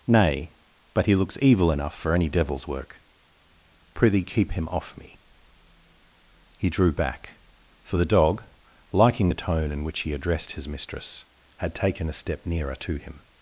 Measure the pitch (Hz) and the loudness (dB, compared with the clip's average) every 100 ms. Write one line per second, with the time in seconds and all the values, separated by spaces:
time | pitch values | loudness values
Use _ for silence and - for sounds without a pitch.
0 | - 113 87 69 78 _ _ _ _ - | 4 4 4 2 -6 _ _ _ _ 0
1 | 98 95 95 - 139 107 85 73 73 - | 2 2 2 2 4 6 4 2 -4 -4
2 | 80 87 80 87 73 69 - 67 64 - | 0 2 2 0 0 -4 -6 -8 -10 -20
3 | _ _ _ _ _ _ _ _ _ - | _ _ _ _ _ _ _ _ _ 0
4 | 117 98 87 - 98 92 80 87 - - | 2 2 -2 -2 -2 -2 -4 -6 -8 -16
5 | - - _ _ _ _ _ _ _ _ | -20 -20 _ _ _ _ _ _ _ _
6 | _ _ _ _ _ _ 90 90 87 76 | _ _ _ _ _ _ -4 2 2 2
7 | 69 - - - _ _ _ _ - - | -4 -6 -16 -20 _ _ _ _ -4 -2
8 | 85 101 78 101 - _ _ _ _ 95 | 2 4 4 2 -10 _ _ _ _ 4
9 | 117 - 90 80 - 82 76 73 76 - | 4 4 0 0 -2 -2 -2 -4 -6 -6
10 | 80 71 87 82 - - 76 73 - - | -6 -4 -2 -2 -4 -6 -8 -6 -6 -4
11 | - - - _ _ _ 87 - 98 - | -6 -8 -12 _ _ _ -6 -2 -4 -2
12 | 82 - - 76 87 85 69 65 - 73 | -4 -4 -4 -8 -4 -4 -4 -6 -6 -6
13 | - 71 _ _ | -8 -20 _ _